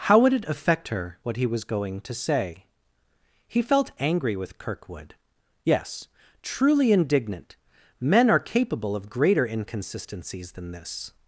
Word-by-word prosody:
How 205 Hz, -, +9 dB
would 260 Hz, +3 st, +7 dB
it 260 Hz, -, -1 dB
affect 155 Hz, +2 st, 0 dB
her 90 Hz, -5 st, -6 dB
what 120 Hz, -2 st, -5 dB
he 125 Hz, -, +1 dB
was 115 Hz, -2 st, -2 dB
going 100 Hz, -3 st, -4 dB
to 125 Hz, -, -9 dB
say? 95 Hz, -7 st, -2 dB, 0.8 s
He 235 Hz, -, +1 dB
felt 275 Hz, +4 st, +2 dB
angry 140 Hz, -, 0 dB
with 95 Hz, -1 st, -8 dB
Kirkwood; -, -, -10 dB, 0.5 s
yes, -, -, -1 dB, 0.3 s
truly 275 Hz, -3 st, +3 dB
indignant, 140 Hz, -, +1 dB, 0.5 s
men 215 Hz, -, +6 dB
are -, -, +6 dB
capable 110 Hz, -, -1 dB
of 100 Hz, 0 st, -12 dB
greater 140 Hz, -, +3 dB
inconsistencies 100 Hz, -4 st, -8 dB
than 90 Hz, -2 st, -11 dB
this. 85 Hz, -2 st, -9 dB
120 Hz, 145 wpm, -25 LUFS, -, 0.8 s, How